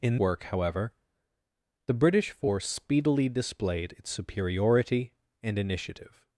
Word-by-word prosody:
In 120 -1 +2
work, 95 -3 +1
however, 95 +3 -2 0.9
the 135 - +3
British 175 - +4
force 100 -2 -1
speedily 145 -2 +2
displayed 95 -8 -3
its - - -10
superiority 115 +7 +1 0.3
and 110 -2 -3
initiative. 95 -5 -5
110 Hz, 115 wpm, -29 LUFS, 95-125 Hz, 0.9 s, British